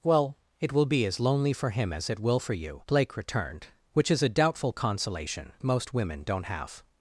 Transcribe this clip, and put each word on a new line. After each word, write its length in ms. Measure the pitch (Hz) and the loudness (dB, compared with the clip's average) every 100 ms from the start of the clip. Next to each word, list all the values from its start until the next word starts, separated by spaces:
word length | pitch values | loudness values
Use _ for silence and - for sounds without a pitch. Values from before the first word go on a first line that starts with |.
"Well, 340 | 165 160 139 - _ _ | 4 4 2 -6 _ _
it 120 | 156 | 0
will 140 | 139 | 2
be 200 | 143 143 | 4 4
as 140 | 104 - | 2 2
lonely 340 | 123 139 143 | 2 4 2
for 160 | 131 131 | 0 0
him 240 | 104 101 | 0 0
as 160 | 78 - | -2 -4
it 100 | 107 | -2
will 200 | 113 127 | 2 0
for 140 | - | 0
you," 280 | 95 78 71 - | -4 -6 -10 0
Blake 280 | 143 135 | 2 2
returned; 520 | - - 117 73 76 - _ _ | -4 -4 -4 -4 -8 -16 _ _
"which 160 | 156 143 | 0 2
is 140 | 151 | 2
a 60 | 139 | 2
doubtful 440 | 107 160 - 135 | 4 2 2 -4
consolation, 800 | - 117 101 - 85 76 - - - | -2 -2 -2 -4 -6 -6 -10 -12 -6
most 300 | 131 127 - | -2 0 0
women 300 | 123 95 73 | -2 -2 -4
don't 240 | 71 95 92 | -4 -4 -4
have." 360 | 82 - - _ _ | -8 -8 -14 _ _